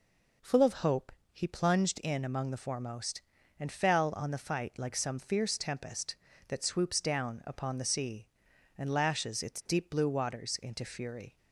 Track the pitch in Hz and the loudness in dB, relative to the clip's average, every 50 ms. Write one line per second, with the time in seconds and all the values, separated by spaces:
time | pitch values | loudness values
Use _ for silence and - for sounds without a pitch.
0 | _ _ _ _ _ _ _ _ _ - - 254 269 247 - - - 160 135 131 | _ _ _ _ _ _ _ _ _ 4 8 8 8 8 6 2 2 2 2 2
1 | - - - _ _ _ _ - 180 - - - - 175 180 185 190 180 - - | 0 -6 -20 _ _ _ _ -4 -4 -4 -2 2 4 6 6 6 4 2 0 -2
2 | - 156 147 135 135 127 127 135 135 135 131 127 - 143 127 123 123 120 117 120 | -2 -2 0 0 0 0 -2 -2 -2 -2 -4 -4 -4 -4 -4 -4 -4 -6 -6 -6
3 | - - - - _ _ _ _ _ _ _ _ 147 147 - - - 185 180 165 | -6 -8 -8 -8 _ _ _ _ _ _ _ _ -8 -8 -2 2 4 6 6 6
4 | 156 156 - - 147 147 143 135 - - 156 135 120 - _ - 127 127 - - | 4 2 0 -2 -4 -4 -4 -4 -4 -4 -4 -2 -2 -6 _ -6 -6 -4 -2 -2
5 | - 139 131 127 - - 202 208 220 208 - - - - 143 135 - - - - | -2 0 -2 -4 -2 0 0 0 2 0 -2 -2 -2 -4 -4 -4 -6 -8 -8 -6
6 | - - - _ _ _ - - - - 139 135 - - - 180 180 175 - - | -6 -6 -8 _ _ _ -20 -20 -8 -6 -6 -2 -2 0 2 2 0 2 0 0
7 | - 156 147 139 127 120 117 117 - - 135 - 139 131 131 127 127 - - 147 | 0 0 0 0 0 -2 -4 -8 -10 -10 -8 -4 -4 -4 -2 -2 -2 -2 0 0
8 | 139 123 110 107 110 _ _ _ _ _ _ _ _ _ _ - 139 139 139 147 | -2 -4 -6 -8 -14 _ _ _ _ _ _ _ _ _ _ -6 -2 0 2 4
9 | 151 156 151 - - 113 110 - - - _ - _ - 165 175 175 _ 147 151 | 2 2 2 0 -4 -4 -4 -4 -6 -6 _ -10 _ 0 0 0 0 _ 0 2
10 | 151 147 139 139 127 123 120 117 - 117 - - - 127 113 - 123 - - - | 2 2 2 0 -2 -2 -4 -6 -6 -6 -6 -6 -6 -10 -8 -8 -8 -8 -6 -8
11 | 123 120 117 120 101 - _ _ _ _ | -8 -6 -8 -10 -12 -14 _ _ _ _